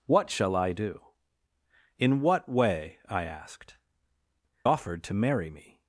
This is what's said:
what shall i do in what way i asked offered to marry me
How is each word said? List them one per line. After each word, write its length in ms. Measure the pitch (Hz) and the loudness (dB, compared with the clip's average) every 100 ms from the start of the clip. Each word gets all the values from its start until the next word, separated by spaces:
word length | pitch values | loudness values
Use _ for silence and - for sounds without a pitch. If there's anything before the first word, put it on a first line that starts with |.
what 240 | - 175 196 | 4 2 2
shall 260 | - 98 | -2 0
i 180 | 92 92 | 2 0
do 280 | 90 107 - _ _ _ _ _ _ _ _ _ _ | -2 -6 -8 _ _ _ _ _ _ _ _ _ _
in 240 | 127 139 | 2 4
what 280 | 151 180 - | 2 0 0
way 500 | 123 117 82 80 - - | 2 2 2 -6 -16 -6
i 160 | 95 | -6
asked 540 | 80 78 - - - - _ _ _ _ _ _ _ _ | -4 -10 -14 -20 -20 -20 _ _ _ _ _ _ _ _
offered 400 | - 156 95 85 | 0 0 -4 -10
to 80 | - | -6
marry 380 | 101 123 131 80 | -2 0 -2 -6
me 300 | 76 - _ | -12 -20 _